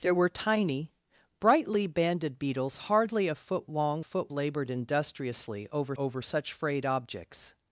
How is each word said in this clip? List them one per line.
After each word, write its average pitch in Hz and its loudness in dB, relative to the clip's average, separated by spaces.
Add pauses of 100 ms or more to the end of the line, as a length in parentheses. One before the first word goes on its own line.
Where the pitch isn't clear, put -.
There 180 4
were 175 4
tiny, 175 0 (460)
brightly 214 4
banded 165 0
beetles 135 -2
hardly 214 2
a 151 0
foot - -4
long 151 0
foot 165 -4
labored 143 -2
industriously 123 -4
over 139 -2
over 131 -2
such - -4
frayed 143 -2
objects. 123 -4 (180)